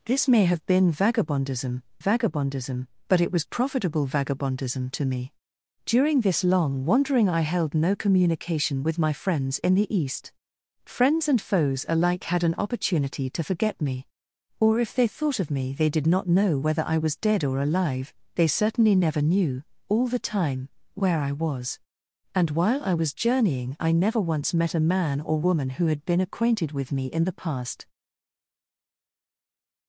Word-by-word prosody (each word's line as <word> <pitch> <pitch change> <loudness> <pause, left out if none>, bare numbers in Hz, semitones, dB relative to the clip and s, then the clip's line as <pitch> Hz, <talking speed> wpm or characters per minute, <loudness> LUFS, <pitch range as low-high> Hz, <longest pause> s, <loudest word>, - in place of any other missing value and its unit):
This 260 +4 +1
may 230 -6 +6
have 175 -3 0
been 185 -1 +4
vagabondism 140 - -1
vagabondism, 140 - -2 0.2
but 185 -2 +4
it 175 - +1
was 170 -4 0
profitable 220 - -1
vagabondism 135 -2 -2
to 145 - -2
me. 130 0 -4 0.5
During 270 +4 +3
this 195 -3 +1
long 165 -8 +1
wandering 245 - +3
I 165 -1 +1
held 160 -1 -1
no 165 +6 +2
communication 170 -7 +1
with 160 +3 -2
my 155 -2 +1
friends 140 -5 -2
in 185 - +2
the 205 +2 +3
East; 145 -8 -3 0.5
friends 305 +5 +1
and 270 -5 +3
foes 150 - 0
alike 175 +2 +1
had 175 0 -1
an 165 -1 +2
opportunity 150 - -2
to 165 - -4
forget 190 +3 -2
me, 130 -2 -3 0.5
or 220 +1 +4
if 235 - -3
they 250 -2 +4
thought 285 +1 -2
of 170 - -2
me 135 -1 -3
they 155 -1 +3
did 155 0 -1
not 185 +3 +2
know 180 -3 +3
whether 155 +2 0
I 160 - +1
was 155 -2 -2
dead 215 -6 +1
or 135 0 0
alive; 145 -3 -1 0.2
they 170 -2 +4
certainly 215 - +3
never 160 -5 +2
knew, 150 -4 +1 0.3
all 235 +4 +2
the 250 0 -2
time, 140 -10 -2 0.2
where 190 -4 +1
I 140 -1 -2
was; 140 -5 -4 0.5
and 175 -4 +2
while 210 - +1
I 190 -2 0
was 160 -3 0
journeying 170 - 0
I 165 0 0
never 210 +7 +2
once 160 -3 -1
met 165 0 +1
a 160 -1 +2
man 165 -6 0
or 155 +1 -1
woman 150 -6 0
who 170 +1 +1
had 150 -2 -2
been 175 +1 +2
acquainted 200 -4 -1
with 140 -1 -4
me 135 -1 -2
in 165 +4 0
the 185 0 -3
past. 130 -8 -6
165 Hz, 170 wpm, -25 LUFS, 140-195 Hz, 0.5 s, may